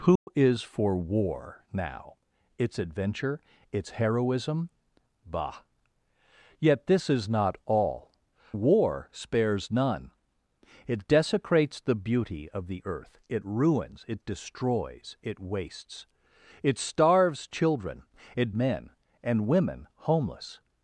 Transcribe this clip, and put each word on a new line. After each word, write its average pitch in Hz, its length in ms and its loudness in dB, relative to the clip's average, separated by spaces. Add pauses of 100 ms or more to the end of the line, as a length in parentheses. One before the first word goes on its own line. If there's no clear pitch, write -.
Who - 340 4
is 127 280 4
for 101 340 0
war 90 720 -2
now? 80 440 -6 (420)
Its 120 220 -2
adventure, 101 600 -4 (320)
its 104 200 -4
heroism? 123 800 0 (560)
Bah! 80 320 -6 (1000)
Yet 151 280 4
this 185 200 4
is 120 220 2
not 104 380 2
all. 98 440 0 (400)
War 110 600 2
spares 107 580 -2
none. 110 400 -2 (760)
It 113 180 -4
desecrates 160 720 2
the 127 160 0
beauty 101 540 -2
of 92 180 -8
the 90 180 -8
earth; 80 440 -10
it 110 160 -4
ruins, 107 640 0
it 113 160 -8
destroys, 104 960 -6
it 110 160 -8
wastes; 92 680 -10 (580)
it 135 120 2
starves 170 680 2
children; 117 560 -2 (320)
it 120 220 0
men, 110 340 -2 (320)
and 113 240 0
women, 113 480 0
homeless. 143 680 -4 (240)